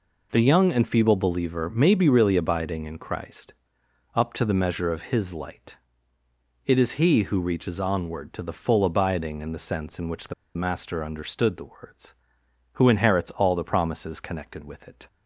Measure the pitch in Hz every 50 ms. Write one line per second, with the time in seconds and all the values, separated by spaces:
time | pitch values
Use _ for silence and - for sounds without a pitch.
0 | _ _ _ _ _ _ - 117 117 127 151 185 190 185 135 123 113 - - 117
1 | 110 110 107 95 95 92 87 90 87 82 85 85 80 85 107 110 135 175 208 180
2 | 185 151 127 120 110 101 95 90 80 87 85 82 82 80 82 78 78 78 80 80
3 | - - - 76 - - - - - - _ _ _ _ _ _ _ _ _ _
4 | _ _ _ 120 123 - - - 120 104 98 92 92 90 82 - 87 85 82 80
5 | - - - 117 98 90 90 78 73 76 - _ _ - - _ _ _ _ _
6 | _ _ _ _ _ _ _ _ _ _ _ _ _ - 131 127 123 117 - -
7 | 160 180 160 123 95 - 104 95 87 87 87 82 - 95 87 92 95 95 98 95
8 | 87 82 82 76 69 - - - 87 82 76 - - - 117 104 98 90 85 104
9 | 95 95 95 87 80 78 76 76 76 80 80 80 - - 90 78 76 76 - -
10 | 87 82 85 - - - 110 _ _ _ _ 85 90 90 90 82 - - 90 82
11 | 78 78 78 - 78 - - - 120 110 90 - 73 69 - - - - _ _
12 | - - _ _ _ _ _ _ _ _ _ _ _ _ _ - 131 127 113 92
13 | 110 113 95 87 - - - - 101 92 90 87 80 - - 92 85 80 80 -
14 | - 82 80 - - - 87 80 73 _ - 80 71 71 73 - - - - _
15 | - _ _ _ _